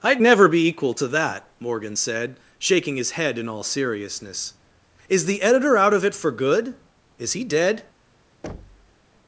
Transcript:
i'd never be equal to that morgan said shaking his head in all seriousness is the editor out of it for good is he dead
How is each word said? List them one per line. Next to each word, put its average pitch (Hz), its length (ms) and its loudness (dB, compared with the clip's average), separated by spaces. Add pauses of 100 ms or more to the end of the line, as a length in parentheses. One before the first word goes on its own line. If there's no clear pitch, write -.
i'd 247 200 2
never 220 260 8
be 165 180 4
equal 151 300 0
to 135 140 -2
that 127 500 -4
morgan 110 380 -6
said 120 440 -6 (200)
shaking 160 380 0
his 123 140 -4
head 139 280 -4
in 113 100 -6
all 107 140 -10
seriousness 104 880 -6 (560)
is 180 160 2
the 196 160 -2
editor 254 340 4
out 208 200 4
of 185 100 0
it 208 80 0
for 160 180 -4
good 151 440 -2 (420)
is 120 160 -8
he 214 100 -6
dead 185 400 0 (1400)